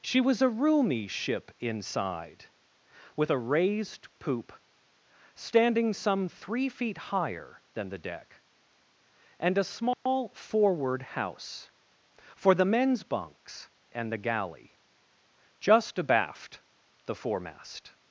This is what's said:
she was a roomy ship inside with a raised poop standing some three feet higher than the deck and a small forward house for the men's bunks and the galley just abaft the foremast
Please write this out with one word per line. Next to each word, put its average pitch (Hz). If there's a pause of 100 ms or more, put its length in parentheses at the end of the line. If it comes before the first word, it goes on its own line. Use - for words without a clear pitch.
she -
was 254
a 262
roomy 226
ship -
inside 95 (680)
with 151
a 147
raised 175 (140)
poop 123 (840)
standing 226
some 196
three 254
feet 233
higher 95 (120)
than 98
the 92
deck 85 (960)
and 180
a 196
small 247
forward 156 (160)
house - (640)
for 190
the 180
men's 240
bunks - (200)
and 117
the 110
galley 101 (840)
just 214
abaft 117 (460)
the 117
foremast - (140)